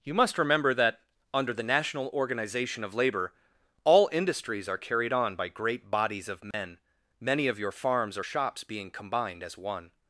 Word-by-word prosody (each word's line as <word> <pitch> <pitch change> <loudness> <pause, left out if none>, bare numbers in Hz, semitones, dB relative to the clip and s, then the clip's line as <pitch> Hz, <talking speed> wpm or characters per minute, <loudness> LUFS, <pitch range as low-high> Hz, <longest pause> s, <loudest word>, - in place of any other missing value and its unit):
You 145 - -7
must 250 0 +4
remember 150 -4 +4
that, 115 -2 +4 0.3
under 135 -3 +1
the 120 - -5
national 135 +2 +1
organization 125 -3 -2
of 105 0 -8
labor, 120 -6 +1 0.5
all 190 +6 +9
industries 145 - -2
are - - -1
carried 115 0 -1
on 120 -6 +1
by 85 - -3
great 115 +3 -4
bodies 105 -3 0
of - - -8
men, 100 -4 -7 0.4
many 135 +3 +2
of 120 -4 -1
your 100 -2 -3
farms 125 -5 -1
or - - -3
shops - - -3
being 100 -4 -9
combined 105 -2 -4
as - - -10
one. 90 -3 -8
115 Hz, 180 wpm, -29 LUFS, 105-135 Hz, 0.5 s, all